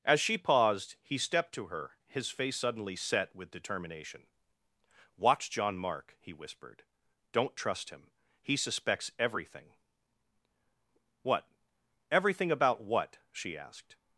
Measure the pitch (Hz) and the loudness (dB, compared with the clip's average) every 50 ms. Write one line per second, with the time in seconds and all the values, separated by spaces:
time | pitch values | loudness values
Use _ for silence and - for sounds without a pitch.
0 | _ - 151 151 - - 220 190 - - 143 127 113 107 104 95 - - - _ | _ 6 4 4 4 0 -2 -2 2 4 6 8 8 6 4 2 -4 -12 -16 _
1 | _ - 143 127 - - - 170 170 - - 135 104 82 90 80 69 67 - _ | _ -6 -4 -4 -2 0 0 0 0 -2 -8 -10 -10 -8 -8 -8 -8 -10 -16 _
2 | _ _ - 135 117 - - - 131 135 127 - - 120 117 110 104 98 92 - | _ _ -8 -6 -6 -6 -6 -4 -4 -4 -4 -2 -2 -2 -2 -2 -6 -6 -6 -6
3 | - - - 101 95 - _ 92 90 85 - 87 - - 101 92 87 82 82 78 | -4 0 0 0 0 -2 _ -14 -14 -12 -12 -14 -8 -6 -6 -6 -6 -8 -10 -12
4 | 76 - - 80 - _ _ _ _ _ _ _ _ _ _ _ _ _ _ - | -12 -14 -14 -16 -20 _ _ _ _ _ _ _ _ _ _ _ _ _ _ -20
5 | - _ _ - 92 120 143 - - - - 113 104 104 98 90 92 92 80 71 | -20 _ _ 2 4 4 4 4 0 -6 -2 0 0 0 0 -2 -4 -4 -4 -6
6 | - - - _ _ 95 82 76 78 73 - _ - 62 53 - _ _ _ _ | -8 -16 -20 _ _ -18 -16 -14 -14 -16 -16 _ -20 -20 -20 -20 _ _ _ _
7 | _ _ _ _ _ _ - 113 127 - _ - - 113 92 - - - 82 71 | _ _ _ _ _ _ 0 0 0 0 _ -4 -2 -2 -2 -2 -6 -12 -14 -18
8 | 73 _ _ _ _ _ _ _ _ - 143 135 - 123 - - _ 110 101 - | -20 _ _ _ _ _ _ _ _ -4 -2 -2 -2 -4 -4 -2 _ -2 -2 -2
9 | - - _ - 117 120 107 95 78 - - - - - _ _ _ _ _ _ | -4 -12 _ -2 -2 0 0 -4 -8 -8 -16 -20 -20 -20 _ _ _ _ _ _
10 | _ _ _ _ _ _ _ _ _ _ _ _ _ _ _ _ _ _ _ _ | _ _ _ _ _ _ _ _ _ _ _ _ _ _ _ _ _ _ _ _
11 | _ _ _ _ _ 127 120 82 - _ _ _ _ _ _ _ _ _ _ _ | _ _ _ _ _ 2 2 2 2 _ _ _ _ _ _ _ _ _ _ _
12 | _ _ 151 185 185 208 180 - 190 170 156 127 147 127 117 - 110 98 117 101 | _ _ 2 4 4 4 0 2 0 0 4 4 4 4 4 2 -2 0 0 0
13 | 76 - - _ _ _ _ - - 92 80 73 71 67 - - _ _ - _ | 0 0 -10 _ _ _ _ -10 -8 -8 -8 -8 -12 -14 -16 -20 _ _ -20 _
14 | _ _ _ | _ _ _